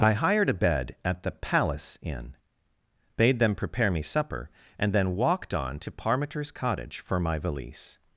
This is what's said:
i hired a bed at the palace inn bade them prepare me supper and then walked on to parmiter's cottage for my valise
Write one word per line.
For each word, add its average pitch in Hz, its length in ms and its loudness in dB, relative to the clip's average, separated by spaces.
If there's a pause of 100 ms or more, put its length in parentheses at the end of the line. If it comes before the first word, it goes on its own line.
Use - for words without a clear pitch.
i 107 100 8
hired 175 360 2
a 113 60 2
bed 78 400 2 (100)
at 90 160 0
the - 80 -2
palace 85 720 -2
inn 64 340 -6 (800)
bade 117 240 4
them 110 120 4
prepare 101 380 0
me 82 100 0
supper 73 480 -4 (300)
and 101 140 0
then 92 240 2
walked 147 360 0
on 71 280 -2
to - 100 -10
parmiter's 143 640 -4
cottage 98 480 -4
for 90 200 -2
my 82 200 0
valise 71 580 -6 (180)